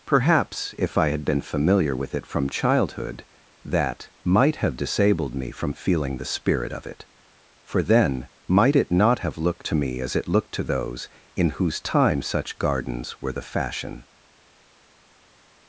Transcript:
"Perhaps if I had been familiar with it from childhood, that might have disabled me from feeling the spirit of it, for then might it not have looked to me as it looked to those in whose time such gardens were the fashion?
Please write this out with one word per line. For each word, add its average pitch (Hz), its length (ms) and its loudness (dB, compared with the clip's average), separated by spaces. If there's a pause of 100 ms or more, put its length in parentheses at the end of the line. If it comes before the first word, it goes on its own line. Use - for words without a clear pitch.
"Perhaps 143 720 0
if - 180 0
I 80 120 4
had 76 140 -2
been 71 180 0
familiar 78 540 2
with 67 200 -4
it 71 100 -4
from 71 240 -2
childhood, 85 720 -2 (400)
that 73 460 -2 (140)
might 117 340 4
have 78 180 -2
disabled 78 600 0
me 64 160 -4
from 71 220 -4
feeling 73 440 0
the 64 80 -8
spirit 64 480 -2
of 64 140 -10
it, - 200 -14 (580)
for - 180 0
then 76 460 2 (200)
might 113 280 4
it 117 140 2
not 104 280 4
have 78 200 -4
looked 82 280 -2
to 82 100 -2
me 65 240 0
as 67 160 -4
it - 120 -2
looked 98 260 0
to 85 100 -4
those 62 460 -4 (260)
in 85 160 4
whose 82 280 0
time 104 420 2
such - 360 -4
gardens 64 640 -4
were 65 100 -4
the 64 100 -6
fashion? 60 640 -6 (1600)